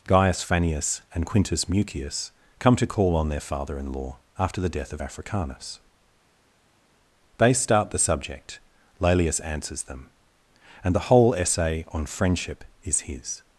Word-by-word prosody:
Gaius 95 -1 +4
Fannius 85 -5 0
and 85 0 -3
Quintus - - +1
Mucius 85 -7 -3 0.3
come 125 -1 +6
to 120 - +1
call 95 -6 +2
on 80 -1 +1
their 75 -1 -4
father 70 - -6
in 70 -1 -8
law 65 -1 -9 0.2
after 95 +1 -2
the 90 - -1
death - - -7
of - - -8
Africanus. 75 -9 -8 1.6
They 120 +3 +7
start 115 -5 +3
the - - -5
subject; - - -1 0.4
Laelius 90 -3 +3
answers 75 -2 -6
them. 65 -1 -16 0.7
And 90 -1 +1
the - - -1
whole 125 -2 +8
essay 80 -3 0
on 80 -2 -4
friendship 90 +3 -2 0.2
is - - +2
his. - - -9
85 Hz, 145 wpm, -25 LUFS, 75-95 Hz, 1.6 s, whole